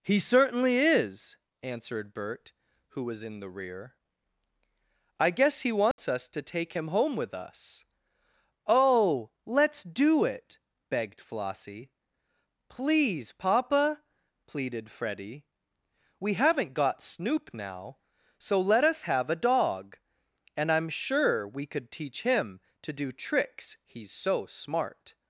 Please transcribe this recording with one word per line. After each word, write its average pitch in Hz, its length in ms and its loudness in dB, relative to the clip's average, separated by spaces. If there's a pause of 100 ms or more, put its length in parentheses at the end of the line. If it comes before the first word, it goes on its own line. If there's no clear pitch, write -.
"He 208 140 4
certainly 247 600 4
is," 214 600 2 (240)
answered 113 520 -6
Bert, 107 400 -8 (360)
who 135 140 -6
was 113 200 -6
in 107 160 -10
the 98 100 -10
rear. 92 480 -12 (1200)
"I 165 100 4
guess 254 320 2
he 240 100 0
wants 214 360 0
us 127 220 -2
to 151 120 -8
take 170 320 -6
him 160 180 -6
home 233 280 0
with 120 180 -4
us." - 500 -12 (800)
"Oh, 220 680 4 (120)
let's 285 380 0
do 269 400 4
it!" - 360 -4 (300)
begged 113 300 -2
Flossie. 104 720 -8 (760)
"Please, 262 640 0
papa," 277 680 2 (460)
pleaded 120 420 -6
Freddie. 107 580 -8 (720)
"We 202 140 0
haven't 226 400 2
got 139 260 0
Snoop - 540 -4
now, 101 420 -10 (420)
so 196 220 0
let 208 240 4
us 311 200 0
have 131 260 0
a 165 120 0
dog. 127 560 0 (600)
And 156 140 2
I'm 160 160 2
sure 156 600 0
we 139 180 -8
could 127 240 -6
teach - 320 -8
him 147 380 0 (220)
to 156 100 -8
do 139 200 -4
tricks - 720 -4
he's - 280 -14
so 156 340 -2
smart." - 680 -6 (140)